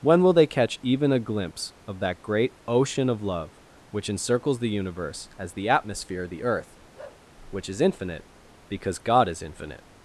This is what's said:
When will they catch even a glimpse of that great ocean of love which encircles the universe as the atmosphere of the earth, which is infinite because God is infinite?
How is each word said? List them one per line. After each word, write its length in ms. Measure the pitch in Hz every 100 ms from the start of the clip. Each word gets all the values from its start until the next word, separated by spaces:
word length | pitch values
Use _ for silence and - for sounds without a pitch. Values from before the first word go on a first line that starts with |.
When 200 | 139 170
will 100 | 185
they 140 | 170 151
catch 320 | - 117 -
even 300 | 123 131 143
a 80 | 135
glimpse 540 | 110 107 87 - - - -
of 120 | 95
that 240 | 95 90
great 320 | - 107 123 - -
ocean 400 | 120 135 - 127
of 140 | 110
love 300 | 101 87 78 - - - -
which 180 | 104 -
encircles 480 | 98 - 120 147 123
the 120 | 120
universe 600 | 104 92 87 80 - - -
as 160 | 90
the 160 | - 101
atmosphere 540 | 143 104 98 - 90
of 80 | 90
the 100 | 85
earth, 340 | 123 101 - - - - - - - - -
which 180 | 98 95
is 120 | 98
infinite 460 | 180 - 92 78 - - - - -
because 320 | 98 98 87
God 280 | - 123 101
is 140 | 82
infinite? 440 | 80 - 76 - - -